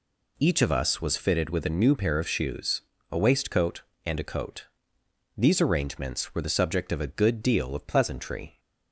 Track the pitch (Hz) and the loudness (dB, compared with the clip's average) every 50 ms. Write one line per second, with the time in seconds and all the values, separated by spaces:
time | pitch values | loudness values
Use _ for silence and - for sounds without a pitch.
0 | _ _ _ _ _ _ _ _ 143 170 170 - 127 85 73 64 73 - - - | _ _ _ _ _ _ _ _ 2 2 4 4 4 4 4 2 2 0 -2 -2
1 | 82 76 - - - 98 87 80 80 - 82 82 78 80 80 87 107 131 147 - | -2 -2 -2 0 2 2 2 2 2 0 -2 -2 0 0 0 4 4 4 4 2
2 | 98 87 73 78 80 - - - 78 67 60 - - - - - _ _ _ _ | 0 0 0 0 -2 -2 -2 -2 -2 -4 -4 -6 -6 -6 -6 -6 _ _ _ _
3 | _ _ 82 85 95 120 135 - - - - 92 85 87 - - _ _ _ _ | _ _ -2 2 2 2 2 0 -2 -2 0 0 0 0 -2 -8 _ _ _ _
4 | _ 85 80 76 76 - - 76 58 - - - - _ _ _ _ _ _ _ | _ -4 -4 -4 -4 -4 -4 -6 -6 -6 -10 -16 -20 _ _ _ _ _ _ _
5 | _ _ _ _ _ _ _ 101 107 147 185 - 170 120 87 73 71 69 - - | _ _ _ _ _ _ _ 2 2 4 4 4 2 2 2 0 0 -4 -6 -6
6 | 69 65 65 - - - - 87 78 78 - - 92 82 90 92 90 - 85 73 | -8 -6 -6 -8 -8 -6 -6 -6 -4 -2 0 0 0 2 0 -2 -2 -2 -4 -2
7 | 76 67 - - 104 113 120 110 - 131 120 85 64 65 67 73 - - - 139 | -2 -6 0 2 2 2 2 0 0 0 2 2 0 -2 -6 -8 -8 0 0 0
8 | 127 - 69 - - - 64 50 - - _ _ _ _ _ _ _ _ | 0 0 -4 -10 -8 -8 -8 -8 -8 -14 _ _ _ _ _ _ _ _